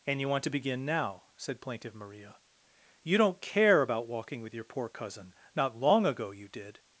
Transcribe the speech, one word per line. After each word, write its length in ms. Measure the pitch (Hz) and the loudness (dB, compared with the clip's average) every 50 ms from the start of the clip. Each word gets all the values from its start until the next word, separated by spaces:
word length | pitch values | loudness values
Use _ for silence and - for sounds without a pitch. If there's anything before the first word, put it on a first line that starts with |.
| _ | _
"And 140 | - 139 139 | -2 -2 -2
you 80 | 139 | 0
want 160 | 139 139 139 - | 0 0 0 0
to 60 | 139 | -2
begin 360 | 143 143 123 135 127 127 135 | -4 -2 -2 -2 -4 -4 -2
now," 380 | 147 160 165 135 101 95 90 _ _ _ | -2 -2 0 -2 -2 -6 -10 _ _ _
said 260 | - - - 131 110 | -12 -10 -10 -8 -8
plaintive 340 | - 135 120 110 - 120 104 | -8 -10 -10 -8 -10 -14 -12
Maria. 420 | 110 104 101 104 104 101 104 - _ _ _ _ _ _ _ _ _ _ _ _ _ | -12 -14 -14 -14 -16 -18 -18 -20 _ _ _ _ _ _ _ _ _ _ _ _ _
"You 160 | _ 156 180 | _ 2 4
don't 240 | 208 220 196 180 - | 4 4 4 2 -4
care 400 | - - - 202 214 214 196 156 | -12 -2 2 6 8 8 8 8
about 260 | 131 117 117 113 120 | 6 4 0 -2 -2
walking 340 | 117 120 113 110 - 143 120 | -4 -6 -6 -6 -8 -10 -10
with 120 | 113 113 120 | -10 -10 -10
your 100 | 117 110 | -10 -12
poor 260 | _ - 135 120 113 | _ -6 -6 -6 -6
cousin. 440 | - - 117 104 - 107 95 92 _ _ - - _ | -6 -8 -10 -10 -10 -12 -16 -18 _ _ -20 -8 _
Not 220 | 156 139 131 110 | -2 -2 -2 -2
long 280 | 117 127 147 190 226 208 | 2 4 6 6 6 6
ago 260 | 165 123 - 113 98 | 2 0 0 -6 -8
you 160 | 101 101 101 | -8 -12 -14
did." 340 | 98 - 110 101 104 110 - _ _ _ _ | -12 -12 -12 -12 -12 -16 -18 _ _ _ _